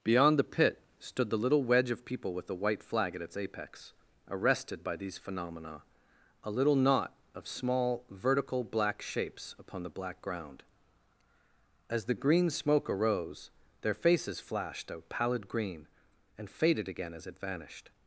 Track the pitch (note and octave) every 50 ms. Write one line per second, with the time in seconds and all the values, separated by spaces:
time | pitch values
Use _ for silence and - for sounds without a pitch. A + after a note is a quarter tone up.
0 | _ A2 A#2 B2 C#3 D3+ D#3 C#3+ - - - - D#3 A2 - - _ _ _ _
1 | - - _ - B2 G#2+ A2+ G#2+ A2 B2+ C#3+ D3 C3 A#2 A#2+ B2 B2+ B2 A#2+ -
2 | - - B2+ A2 - G2 F2+ F2+ - - G2 F2+ G2 G#2 A2 - - - - A2+
3 | G2+ F2+ E2+ F2+ E2+ E2 - G2+ G2+ F#2 - - D2+ - - - - - _ _
4 | _ _ _ _ _ - G2 F#2+ G2+ B2+ C3 - - - G2+ E2 F2 F#2 E2+ E2
5 | G2 F#2+ F2 - - - F#2+ F#2 F2 E2+ E2+ E2 D#2+ D#2+ D#2 D#2 - _ _ _
6 | _ _ _ _ _ _ _ _ - G#2+ G#2 A#2+ C#3 D3 C#3+ C3+ C3 C3+ C3+ A#2
7 | F#2 - - _ _ _ _ F#2 - - - - - B2 B2+ B2+ B2 B2 B2 A#2+
8 | - - G2+ F#2+ G2 C3 C3+ C#3 C3+ - C3 B2+ A#2+ - - A2 G#2+ G#2 G#2 -
9 | - - - A#2+ F#2 D#2+ - - - - - - G2 - - F#2 F2 F2 - F#2+
10 | F#2 F#2 F2 _ - G2 F2+ E2+ D#2+ D2 C2+ C2+ - _ _ _ _ _ _ _
11 | _ _ _ _ _ _ _ _ _ _ _ _ _ _ _ _ _ _ A#2 A#2
12 | G#2 A2+ A#2+ - - C#3 D#3+ F3 F3+ E3+ - - - D3 D3 D3 D3 - G#2 G2
13 | G#2+ A2+ G#2 F#2 E2+ E2 D2+ - - - _ - - _ _ _ - A2 G2+ -
14 | - E3+ F3 D#3+ - - F2+ - - - A2 G#2 F#2 E2 D#2 - - - F2 E2
15 | - _ - - A#2 B2 B2 A#2 G2+ - - A#2 A2 G2 F2 D#2 D2+ _ _ _
16 | _ _ _ _ _ _ _ - G#2+ G2 - - D#3 E3+ D#3+ A2+ G2+ F#2+ F2+ -
17 | F2+ E2+ E2+ D#2+ - F#2 F2 - - F#2+ F#2+ E2+ D2+ - - - _ - _ _
18 | _